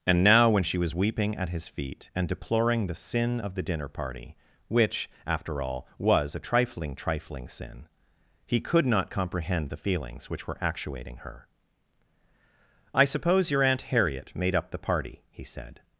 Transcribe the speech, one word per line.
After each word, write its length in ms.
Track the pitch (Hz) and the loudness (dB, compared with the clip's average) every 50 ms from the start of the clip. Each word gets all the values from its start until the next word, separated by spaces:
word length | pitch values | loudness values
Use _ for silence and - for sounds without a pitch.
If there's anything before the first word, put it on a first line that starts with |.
| _ | _
And 180 | 92 90 87 92 | 4 4 6 8
now, 260 | 104 110 117 120 117 | 8 8 8 6 6
when 140 | 107 101 87 | 4 4 2
she 140 | - - | 0 0
was 180 | 90 87 80 80 | 0 0 0 0
weeping 420 | 85 98 107 110 - 104 104 - | 0 0 0 0 0 -2 -2 -2
at 140 | 76 92 92 | -4 -4 -4
his 180 | 87 82 - | -4 -6 -8
feet 420 | - _ - 69 67 - _ - - _ | -8 _ -6 -6 -6 -8 _ -18 -6 _
and 140 | 90 90 80 | -2 -2 -2
deploring 580 | 90 - - - 113 113 117 117 120 117 104 | -2 -6 -2 -2 0 2 2 2 2 0 0
the 80 | 87 82 | -2 -4
sin 460 | - - - - 120 117 120 120 120 | -4 -4 0 0 0 0 0 -2 -2
of 160 | 101 101 92 | -4 -4 -4
the 80 | 95 | -4
dinner 260 | 85 - 85 78 73 69 | -2 -2 -2 -2 -4 -6
party, 480 | - - 71 65 62 62 58 67 - _ _ _ _ _ _ _ | -6 -6 -6 -6 -6 -10 -12 -14 -16 _ _ _ _ _ _ _
which, 420 | 110 120 110 104 - - - - - - - | 4 4 4 4 2 -6 -8 -10 -14 -12 -4
after 360 | 80 82 78 - - 76 71 | -4 -4 -2 -2 -4 -4 -4
all, 260 | 67 65 65 65 - _ _ - | -2 -4 -4 -6 -8 _ _ -2
was 380 | 92 107 104 82 73 73 - | 2 4 4 4 4 0 -6
a 40 | - | -8
trifling 560 | - - 123 120 123 120 - - 80 73 67 | -4 0 2 2 2 0 -4 -6 -6 -6 -6
trifling 520 | - - 82 80 76 - - 76 65 62 60 | -4 -4 -4 -4 -4 -4 -8 -10 -10 -8 -10
sin, 360 | - - - 60 57 58 - _ _ _ _ _ _ _ _ _ _ _ _ | -10 -10 -10 -12 -12 -16 -16 _ _ _ _ _ _ _ _ _ _ _ _
he 140 | - 127 117 | 0 0 0
could 260 | 120 - - 165 151 | 0 4 4 4 4
not 240 | 131 113 98 85 - | 6 2 2 2 0
comprehend 600 | - 101 92 87 - 90 80 80 92 82 76 69 | -2 -2 -2 -2 -2 -4 -2 0 0 0 0 -2
the 60 | - | -6
feelings 540 | - - 101 92 82 65 58 58 65 - - | -4 -2 -2 0 0 -2 -6 -10 -12 -8 -8
which 160 | 85 - - | -8 -6 -4
were 120 | - 78 - | -8 -6 -2
actuating 580 | 90 85 80 - - 76 69 62 62 58 60 62 | -2 -4 -4 -4 -8 -8 -8 -8 -8 -10 -12 -12
her. 300 | - 60 53 53 - _ _ _ _ _ _ _ _ _ _ _ _ _ _ _ _ _ _ _ _ _ _ _ _ _ _ _ _ _ - | -12 -14 -14 -14 -20 _ _ _ _ _ _ _ _ _ _ _ _ _ _ _ _ _ _ _ _ _ _ _ _ _ _ _ _ _ 4
"I 120 | - 139 | 4 4
suppose 440 | 135 - - - 170 185 190 180 - | 4 4 0 2 2 2 2 2 2
your 140 | 143 139 135 | 2 2 4
aunt 240 | 131 131 127 - - | 2 2 0 -2 2
Harriet 480 | 127 120 101 80 67 65 - - - | 2 4 4 4 0 -4 -8 -8 -4
made 180 | 90 90 92 90 | 0 0 2 2
up 160 | 87 - - | 0 -2 -2
the 80 | - - | -10 -6
party," 440 | - - 90 80 71 - - - _ _ | -2 0 0 0 0 -4 -12 -14 _ _
he 140 | _ - 64 | _ -12 -12
said. 360 | - - 64 60 57 58 - _ _ _ | -10 -10 -10 -12 -12 -16 -20 _ _ _